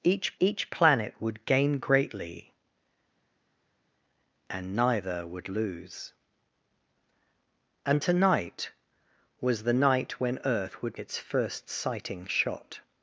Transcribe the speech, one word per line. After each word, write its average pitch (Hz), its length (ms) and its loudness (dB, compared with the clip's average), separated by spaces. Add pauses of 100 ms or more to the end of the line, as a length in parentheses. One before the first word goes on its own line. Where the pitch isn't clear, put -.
Each 196 360 2
each 202 300 0
planet 131 520 4
would 110 240 -4
gain 139 340 2
greatly, 110 760 -2 (2000)
and 95 260 -6
neither 95 500 0
would 90 220 -10
lose. 95 640 -6 (1700)
And 143 160 2
tonight 175 720 0 (680)
was 120 240 0
the 120 100 2
night 131 460 2
when 127 240 -2
Earth 107 380 -2
would 117 180 -6
its - 200 -10
first - 500 -4
sighting 104 560 -6
shot. - 560 -4 (220)